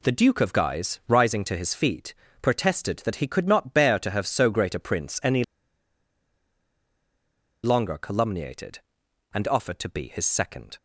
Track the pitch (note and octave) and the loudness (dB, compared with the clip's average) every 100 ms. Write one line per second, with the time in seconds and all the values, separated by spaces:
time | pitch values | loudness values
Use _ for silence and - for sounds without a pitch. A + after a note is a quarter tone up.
0 | - B2 B3 - G#2+ - D2+ D2 F#2+ - | 0 4 4 4 0 2 0 -2 -6 -8
1 | - A#2+ A#2 G#2+ G2 F2+ F2 - C#3+ C2+ | 2 4 4 0 -4 -4 -6 0 -2 -2
2 | - - _ _ - - F#3+ - - D#2+ | -12 -20 _ _ 0 2 0 -2 -6 -4
3 | - - C#3 - F3+ G#3 C3 D3+ C#3+ G#2 | -4 -4 -2 -2 2 0 2 2 4 2
4 | G2+ G2+ F#2+ - B2 G#2+ F#2+ F2+ - F#2 | 0 -4 -2 2 2 4 0 -2 -2 -4
5 | C#2+ - C3 C3 B2 _ _ _ _ _ | -2 -4 0 0 0 _ _ _ _ _
6 | _ _ _ _ _ _ _ _ _ _ | _ _ _ _ _ _ _ _ _ _
7 | _ _ _ _ _ _ A#2 A#2+ G2 D2+ | _ _ _ _ _ _ 0 2 0 -6
8 | - G2+ A2+ F#2 C#2 B1+ - - _ _ | -4 0 0 -2 -6 -10 -14 -16 _ _
9 | _ _ _ G#2+ G#2 C3 - F2 - - | _ _ _ -4 0 0 -2 -8 -6 -6
10 | B1+ - - - F#2+ C2 G#1 - | -8 -6 -2 -2 -4 -6 -16 -20